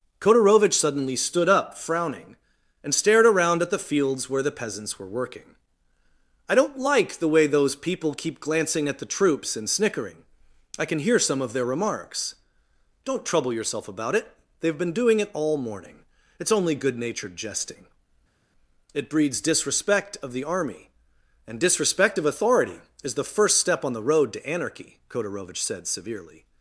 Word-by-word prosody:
Kodorovich 210 -1 +6
suddenly 140 -4 +1
stood 170 +9 +1
up 195 - +3
frowning 165 -3 -5 0.5
and 145 - -5
stared 220 +9 +6
around 170 -6 +5
at 175 - -1
the 200 - 0
fields 135 -3 -2
where 135 0 -1
the 145 - -1
peasants 105 -4 -7
were 95 - -14
working. 125 +6 -9 0.9
"I - - +2
don't 275 0 +3
like 280 +2 +1
the 165 - 0
way 155 0 +5
those 140 -2 +2
people 160 +1 -4
keep 160 +2 -8
glancing 160 0 -1
at 140 - -5
the - - -9
troops 190 -8 0
and 105 - -6
snickering. 215 +1 -1 0.5
I - - -1
can 165 -3 -3
hear 225 +7 +3
some 140 -3 +1
of 125 -4 -5
their 130 -2 -1
remarks." 160 - -3 0.7
"Don't 260 -3 -5
trouble 155 -8 0
yourself 110 -1 -5
about - - -5
it. - - -2 0.3
They've 165 -1 -1
been 175 0 -3
doing 225 +1 +3
it 205 -1 -2
all 155 -1 -1
morning. 105 -9 -11 0.3
It's - - -2
only 180 -8 +2
good 135 -2 -2
natured 115 -5 -7
jesting." - - -7 1.1
"It 145 - -5
breeds 145 -7 +1
disrespect 160 +6 +1
of 140 -2 -10
the 130 +2 -6
Army. 180 +4 -5 0.6
And 115 +1 -13
disrespect 180 - +3
of - - -1
authority - - +1 0.2
is - - -6
the - - -2
first 210 -2 +4
step 180 - +2
on 135 -4 -3
the 110 - -8
road 155 +7 +2
to - - -11
anarchy," - - -7
Kodorovich 100 -3 -7
said - - -4
severely. - - -7
155 Hz, 170 wpm, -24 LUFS, 130-190 Hz, 1.1 s, Kodorovich